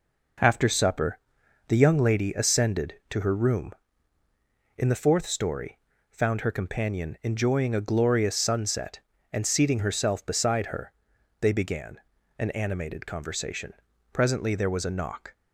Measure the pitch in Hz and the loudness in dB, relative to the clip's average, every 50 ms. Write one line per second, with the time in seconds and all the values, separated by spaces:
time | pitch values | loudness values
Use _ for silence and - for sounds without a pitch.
0 | _ _ _ _ _ _ _ - - 123 - - - 110 - - - 92 - - | _ _ _ _ _ _ _ 2 4 4 4 4 0 0 2 2 2 2 2 2
1 | 78 85 - _ _ _ _ _ _ _ _ _ _ - 110 117 135 151 165 151 | -2 -2 -2 _ _ _ _ _ _ _ _ _ _ 0 4 6 6 6 6 4
2 | 123 117 110 101 101 98 - 104 107 - - - 120 113 101 87 73 - - - | 4 4 4 2 0 -2 -2 -2 0 0 2 2 2 2 0 -2 -4 -4 -8 -18
3 | _ _ - 104 95 101 98 101 117 127 123 92 69 65 - _ _ _ _ _ | _ _ -6 -2 0 0 2 2 2 2 2 0 -2 -8 -14 _ _ _ _ _
4 | _ _ _ _ _ _ _ _ _ _ _ _ _ _ _ - 123 127 123 - | _ _ _ _ _ _ _ _ _ _ _ _ _ _ _ -2 0 0 0 4
5 | - 147 160 180 - - - - 110 87 73 67 60 - - _ _ _ _ _ | 4 4 4 4 0 -4 -4 -2 -2 -2 -2 -4 -8 -10 -14 _ _ _ _ _
6 | _ _ _ - 120 113 113 110 - 117 - - 95 90 - - 110 107 101 90 | _ _ _ -2 0 0 0 0 -2 -2 -2 -2 -4 -4 -4 -4 -2 -2 -2 -4
7 | 85 80 - - - 113 113 113 120 123 131 139 131 123 117 104 101 - 110 113 | -6 -6 -8 -6 -4 -4 -2 0 2 2 2 2 0 0 0 -2 0 0 2 2
8 | 117 120 123 117 107 101 - - - - 113 117 107 104 - - 64 - - - | 4 4 4 2 2 0 0 -2 -2 0 0 -2 -2 -4 -4 -4 -6 -10 -12 -18
9 | _ _ _ _ _ _ - 113 107 - - - 147 139 135 110 101 104 95 - | _ _ _ _ _ _ -6 -4 -2 -2 2 2 2 2 2 0 0 -2 -2 0
10 | - 110 101 95 _ - - - - 117 117 113 98 - - - - - _ _ | 0 0 0 -2 _ -4 -4 0 0 2 0 0 -2 -4 -6 -10 -10 -12 _ _
11 | _ _ _ _ _ _ _ _ - 107 104 110 95 - 92 76 60 55 - - | _ _ _ _ _ _ _ _ 2 2 2 2 0 -2 -4 -6 -6 -12 -16 -20
12 | _ _ _ _ _ _ _ - 113 107 - 110 107 101 95 90 82 78 - 78 | _ _ _ _ _ _ _ -4 -4 -4 -2 -2 -4 -2 -2 -4 -4 -6 -8 -10
13 | - - - 82 73 80 - - - - - - - - - _ _ _ _ _ | -10 -10 -10 -8 -8 -6 -8 -6 -6 -6 -8 -8 -10 -12 -16 _ _ _ _ _
14 | _ _ _ - 127 127 131 - 95 110 107 95 101 95 92 92 87 90 92 92 | _ _ _ 0 2 2 2 0 -2 -2 0 0 0 0 0 -2 -2 -2 -4 -4
15 | 85 60 - - _ - _ _ _ _ | -4 -6 -8 -12 _ -20 _ _ _ _